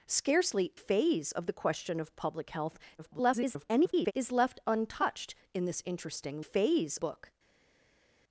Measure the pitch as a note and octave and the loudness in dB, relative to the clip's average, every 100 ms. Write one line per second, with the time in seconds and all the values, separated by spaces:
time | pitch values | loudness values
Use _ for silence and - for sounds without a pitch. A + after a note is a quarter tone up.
0 | - - - D#4+ F4+ G#3 F3+ - - G3+ | -2 -2 4 4 4 0 -2 -4 0 2
1 | D#4+ G#3+ C#3+ - F3 - - D#3 - E3 | 4 2 -2 -4 -4 -2 -2 -2 -4 -4
2 | D#3 - D#3+ D#3+ - E3 D#3 - - - | -4 -4 -4 -4 -8 -4 -6 -6 -20 -20
3 | D#3+ - B3 A#3 B3 C#3+ - A#3 F4+ F4+ | -14 0 2 2 -2 -4 0 2 4 4
4 | G3+ C4+ A#3+ B3 B3+ - - A3 A3 - | 0 -2 0 2 2 0 -2 0 -2 0
5 | F#4+ - - - _ F#3 F3+ E3 - F3+ | -2 -2 -14 -16 _ -2 -2 -4 -6 -8
6 | D#3+ - C#3+ D3 D3+ G3+ A3+ E4 D#3 - | -8 -8 -8 -8 -4 0 2 2 0 -4
7 | D#3+ - - _ _ _ _ _ _ _ | -6 -6 -20 _ _ _ _ _ _ _
8 | _ _ _ | _ _ _